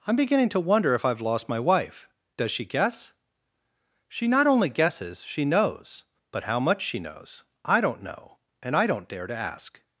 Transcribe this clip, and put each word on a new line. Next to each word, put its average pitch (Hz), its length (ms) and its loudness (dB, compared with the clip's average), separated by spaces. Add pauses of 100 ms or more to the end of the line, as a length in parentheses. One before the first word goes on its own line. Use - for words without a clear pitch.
I'm 220 80 2
beginning 269 340 4
to 190 100 0
wonder 175 360 4
if 120 100 -2
I've 117 160 0
lost 113 280 -2
my 117 100 0
wife."" 156 500 0 (280)
Does 113 140 -2
she - 140 -6
guess?" 190 480 -2 (960)
"She - 200 -4
not 269 200 4
only 240 220 4
guesses, 117 540 0
she - 220 -4
knows; 160 600 0 (260)
but 95 120 -6
how 117 160 -2
much 175 220 0
she - 180 -6
knows 78 440 -14 (200)
I 208 180 2
don't 131 200 -2
know; - 360 -14 (260)
and 127 120 -2
I 208 120 2
don't 107 200 -2
dare 92 200 -8
to 117 80 -6
ask. - 460 -10 (180)